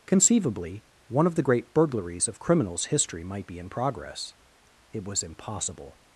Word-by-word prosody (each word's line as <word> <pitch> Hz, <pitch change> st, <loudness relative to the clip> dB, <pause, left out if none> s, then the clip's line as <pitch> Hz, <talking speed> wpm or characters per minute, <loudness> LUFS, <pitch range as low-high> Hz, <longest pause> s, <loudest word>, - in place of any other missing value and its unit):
Conceivably 135 Hz, -, +4 dB, 0.2 s
one 155 Hz, +8 st, +3 dB
of 175 Hz, -, -2 dB
the 165 Hz, -, +1 dB
great 125 Hz, -4 st, +1 dB
burglaries 110 Hz, -, +2 dB
of 110 Hz, -, -11 dB
criminals 130 Hz, -, +1 dB
history 120 Hz, -, 0 dB
might 100 Hz, +1 st, -10 dB
be 90 Hz, -2 st, -13 dB
in 90 Hz, +1 st, -13 dB
progress. 125 Hz, +3 st, -6 dB, 0.6 s
It -, -, -9 dB
was 100 Hz, -2 st, -1 dB
impossible. 80 Hz, -2 st, -8 dB
115 Hz, 155 wpm, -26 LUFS, -, 0.6 s, Conceivably